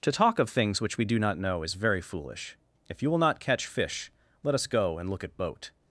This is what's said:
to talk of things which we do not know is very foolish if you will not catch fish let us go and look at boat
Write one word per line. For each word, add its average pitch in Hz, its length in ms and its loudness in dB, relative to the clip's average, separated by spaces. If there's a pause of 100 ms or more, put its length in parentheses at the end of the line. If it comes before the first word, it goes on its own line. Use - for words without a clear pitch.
to 151 100 2
talk 226 280 4
of 127 100 2
things 104 320 2
which 110 160 -2
we 117 80 2
do 113 140 2
not 104 180 2
know 92 240 -2
is 80 140 -4
very 98 260 2
foolish 71 560 -10 (320)
if - 140 -6
you 143 80 2
will 165 80 2
not 160 200 2
catch - 280 0
fish - 440 -4 (320)
let 143 120 2
us 131 100 0
go 95 320 2
and 90 120 -4
look 98 140 -4
at - 140 -10
boat - 340 -6 (200)